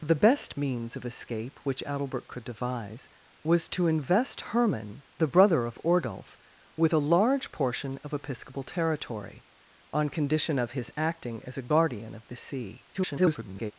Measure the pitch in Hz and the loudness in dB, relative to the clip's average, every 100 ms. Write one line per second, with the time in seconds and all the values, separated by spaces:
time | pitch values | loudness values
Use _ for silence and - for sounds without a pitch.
0 | 147 151 208 277 - - 143 120 117 127 | 2 4 6 4 -2 -4 -2 -2 -4 -6
1 | 120 - - 110 120 - 143 127 - 143 | -6 -8 -6 -4 -4 -6 -4 -4 -4 -4
2 | 139 127 - - 113 110 123 123 104 107 | -2 -4 -6 -10 -8 -4 -2 -2 -6 -10
3 | - - - _ 160 170 - - 175 160 | -16 -20 -20 _ 2 2 2 0 2 2
4 | 131 190 262 - - 233 233 117 107 120 | 4 2 2 -6 -2 2 2 2 -4 -12
5 | - - 156 175 202 151 120 - - 175 | -18 -2 4 6 6 6 0 -2 2 2
6 | 131 98 - - - - - - 160 156 | 2 -6 -12 -20 -20 -20 -14 0 2 4
7 | 147 170 233 269 - - 131 120 135 135 | 4 4 4 2 -2 -2 -2 0 -6 -6
8 | 143 143 - 127 - 135 135 - 165 151 | -6 -6 -4 -8 -6 -8 -4 0 0 0
9 | - 110 98 - - - - - - 151 | -4 -6 -6 -14 -20 -20 -20 -20 -4 -2
10 | 151 - 143 151 - 139 120 131 117 - | 0 0 0 0 2 0 0 -4 -6 -2
11 | 160 - 120 113 - 127 123 151 165 113 | -2 -2 -8 -8 -8 -10 2 4 4 -2
12 | 113 113 - - - 135 104 - - - | -8 -12 -12 -12 -8 -6 -6 -10 -10 -4
13 | 185 147 180 143 101 98 107 | -2 4 4 2 -6 -6 -6